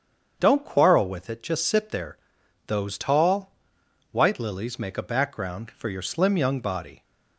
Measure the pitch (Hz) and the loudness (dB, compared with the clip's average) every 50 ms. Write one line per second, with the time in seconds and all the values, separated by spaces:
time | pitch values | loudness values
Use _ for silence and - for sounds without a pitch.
0 | _ _ _ _ _ _ _ _ 175 202 269 285 - - - 143 151 185 175 127 | _ _ _ _ _ _ _ _ 4 4 4 4 0 0 2 4 6 6 6 6
1 | 101 92 95 90 - - 113 - - - 165 - - - - 214 214 - - 95 | 4 0 -4 -8 -8 -10 -10 -10 -4 -4 -4 -2 -2 0 0 0 0 0 -6 -6
2 | 85 78 - _ _ _ _ _ _ _ _ _ _ - 107 104 101 101 - - | -6 -8 -12 _ _ _ _ _ _ _ _ _ _ -4 -2 -2 -2 -4 -8 -6
3 | - - 143 151 160 180 190 202 190 _ _ _ _ _ _ _ _ _ _ _ | -2 0 2 4 4 4 2 0 -4 _ _ _ _ _ _ _ _ _ _ _
4 | _ _ - 113 135 185 214 - 117 107 95 95 107 120 - - 107 95 - - | _ _ 0 2 2 2 2 -2 -4 -4 -4 -4 -6 -8 -6 -6 -8 -4 -4 -6
5 | 92 - 117 127 143 - - - 95 90 90 98 113 113 - _ - 107 95 95 | -6 -2 -2 -2 -2 -2 -4 -6 -6 -6 -6 -8 -10 -12 -14 _ -8 -6 -6 -6
6 | - - - - 180 202 202 180 139 131 139 131 110 104 92 90 80 71 - - | -8 -8 -2 0 0 0 2 0 0 0 -2 -2 -4 -4 -4 -4 -6 -10 -18 -20
7 | _ _ _ _ _ _ _ | _ _ _ _ _ _ _